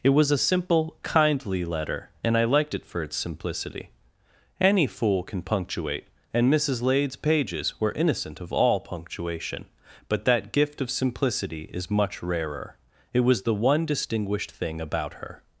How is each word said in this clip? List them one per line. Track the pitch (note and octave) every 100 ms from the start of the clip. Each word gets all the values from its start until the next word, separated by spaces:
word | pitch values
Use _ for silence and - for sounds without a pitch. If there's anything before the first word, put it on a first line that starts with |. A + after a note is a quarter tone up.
It | C#3
was | C#3 C#3+
a | C#3+
simple, | - F#3 F3+ E3 D#3+ -
kindly | - D#3+ D3+ C#3 G#2 F#2+
letter, | E2+ D#2+ D2+ D2 - _
and | A2+
I | A2+
liked | A#2 C#3+ D3+
it | F#2 -
for | F2
its | D#2
simplicity. | - F2 D#2 F2 D#2+ - - - _ _ _ _ _ _ _
Any | F#3+ G3+ C3
fool | - A2 F#2+
can | E2+ F#2+
punctuate, | - G2+ F2 - D#2 D2 - _ _
and | A#2 B2
Missus | D3+ D3 A#2+
Lade's | B2 C3+ C#3
pages | - D3 D#3 A2+ E2 D2 -
were | -
innocent | A#2 E3+ A#2+ - D2+
of | F2
all | C#2 B2 G2+
punctuation, | - E2+ D#2+ - E2+ E2+ - F2 F2 _ - - _
but | G#2+
that | - A#2+ G2+
gift | C#3+ D3 -
of | B2
simplicity | - C3 - C3+ - F2 D#2+ D#2
is | F2+ F2+
much | G#2 G2+ -
rarer. | F2 E2+ D#2 C#2+ - - _ _ _
It | B2
was | B2 A#2
the | A#2
one | G#2 A#2+ D3+
distinguished | D#3+ D3 - A2+ G2 G2+ -
thing | - E2+ D#2+
about | D#2+ E2 D2+
her. | - - - _ _